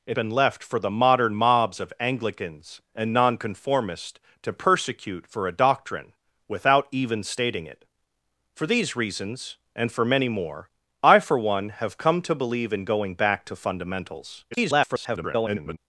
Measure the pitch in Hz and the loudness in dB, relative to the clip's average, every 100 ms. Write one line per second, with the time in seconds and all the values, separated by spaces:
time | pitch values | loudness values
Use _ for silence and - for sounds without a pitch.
0 | - 120 110 120 135 - - 117 98 107 | -4 -4 -2 2 2 0 -6 -4 -2 2
1 | 127 127 113 104 117 120 113 92 92 - | 4 6 2 2 4 4 2 -4 -12 -6
2 | 120 131 110 101 92 76 - - _ 113 | -4 -2 -4 -6 -10 -10 -20 -20 _ -6
3 | 113 117 123 117 113 95 - 139 104 82 | 0 4 2 2 -8 -8 0 0 0 -8
4 | - - _ _ - 92 190 185 - 117 | -12 -16 _ _ -10 0 2 2 0 -8
5 | - 90 _ 110 92 85 131 131 - 90 | -8 -10 _ -6 -4 4 4 4 -4 -10
6 | - _ _ _ _ 101 135 139 - 131 | -10 _ _ _ _ 0 4 4 2 -4
7 | 127 110 95 - 120 104 78 - _ _ | -2 -4 -4 -4 -2 -4 -10 -18 _ _
8 | _ _ _ _ _ - 156 240 180 120 | _ _ _ _ _ -8 -2 0 0 -2
9 | 110 - 101 113 - - _ - 117 - | -4 -4 -8 -8 -14 -18 _ -4 -4 0
10 | 117 135 127 107 82 73 - _ _ _ | 2 2 0 -2 -6 -8 -16 _ _ _
11 | 147 202 - 139 107 98 104 - 107 - | 6 6 6 0 2 0 -2 -6 -6 0
12 | 160 175 175 151 123 120 117 101 95 107 | 0 0 -2 -2 -2 -2 -2 -4 -2 -2
13 | 101 87 104 98 - 98 101 92 87 95 | -2 0 0 0 -6 -6 -6 -4 -6 -6
14 | 87 73 - - _ - 202 147 131 123 | -8 -14 -14 -20 _ -4 2 2 2 -2
15 | - 104 85 113 113 104 76 80 | -4 -4 -2 -2 0 -4 -6 -12